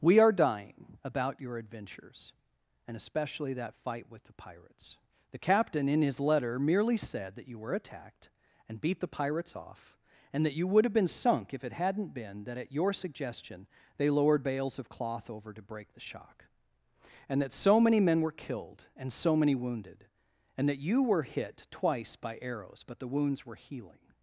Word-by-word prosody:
We 175 +6 +8
are 220 0 +10
dying 130 - -1
about 135 0 -3
your 125 -4 -7
adventures, 110 -3 -14 0.5
and 115 - -9
especially 145 +3 -4
that 120 -3 -7
fight 115 0 -8
with 115 -2 -19
the - - -27
pirates. - - -17 0.4
The - - -12
captain, 180 -8 +3
in 150 +2 +4
his 140 -3 0
letter, 140 -5 +2
merely 195 - +3
said 95 - -5
that - - -15
you 115 -2 -12
were 110 - -6
attacked - - -9 0.4
and 110 0 -10
beat 170 - -1
the 180 - -3
pirates 155 +4 -3
off, - - -17 0.3
and 150 +3 +1
that 155 - 0
you 170 +4 -1
would 215 +4 +6
have 240 - 0
been 205 -6 +4
sunk 240 - +1
if 135 0 -7
it 125 - -7
hadn't 190 +3 -2
been 105 -4 -10
that, 120 +2 -8
at 125 - -9
your 175 +8 +1
suggestion, 130 - -8 0.3
they 145 0 +3
lowered 145 0 +5
bales 135 0 -2
of 125 - -9
cloth 115 0 -7
over 110 -1 -11
to 110 - -16
break 105 0 -13
the - - -26
shock; - - -14 0.8
and 140 0 +1
that 135 - -3
so 205 +3 +6
many 230 -1 +7
men 165 -5 +5
were 160 0 0
killed 155 - -9
and 130 0 -8
so 160 +6 +2
many 150 -2 +5
wounded; 120 -5 -6 0.5
and 140 +2 +2
that 140 -1 -2
you 215 - +2
were 205 -10 +3
hit 125 - -7
twice 115 -2 -2
by 115 -1 -9
arrows, 120 -7 -9
but 120 +1 -13
the 130 - -6
wounds 140 +1 -1
were 115 -2 -12
healing. 125 - -14
140 Hz, 195 wpm, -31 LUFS, 120-165 Hz, 0.8 s, are